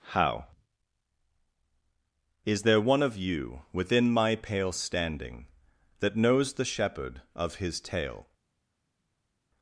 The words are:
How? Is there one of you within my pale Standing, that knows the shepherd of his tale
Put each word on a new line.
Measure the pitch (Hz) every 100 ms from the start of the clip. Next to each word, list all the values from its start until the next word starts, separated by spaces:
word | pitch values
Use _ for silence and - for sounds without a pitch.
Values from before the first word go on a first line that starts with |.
How? | - 98 76 57 - - _ _ _ _ _ _ _ _ _ _ _ _ _ _ _ _ _ _
Is | - 104
there | 110 107
one | 113 139
of | 143
you | 107 92 82 60 65 -
within | 90 90 120 120
my | 117 110
pale | 110 - 101 95
Standing, | - - 90 82 73 64 60 - _ _ _ _ _
that | 101
knows | 107 117 127 139
the | -
shepherd | 127 - 101 - 65 64 -
of | - 85
his | - 92 80
tale | - 92 69 53 - _ _ _ _ _ _ _ _ _ _ _ _ _